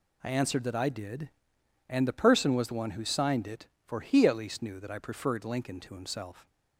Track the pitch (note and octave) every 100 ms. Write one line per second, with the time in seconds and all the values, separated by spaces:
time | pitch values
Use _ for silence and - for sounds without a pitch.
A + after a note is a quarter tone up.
0 | _ _ - C3 C3+ C#3 A#2+ A#2 C#3 A#2
1 | G2+ B2+ D#3 _ _ _ _ _ _ C3
2 | C3 - A3+ B3 D3 B2+ A#2 A#2 A2 F2
3 | A2 - C#3+ C3+ G#2 A2 - _ _ A#2
4 | - - G3+ A2+ G#2+ - A2+ F#2+ G2 G#2
5 | - A2+ C#3+ A#2 A2+ B2 - F#2 - F#2+
6 | F#2 A2 F2+ - _ _ _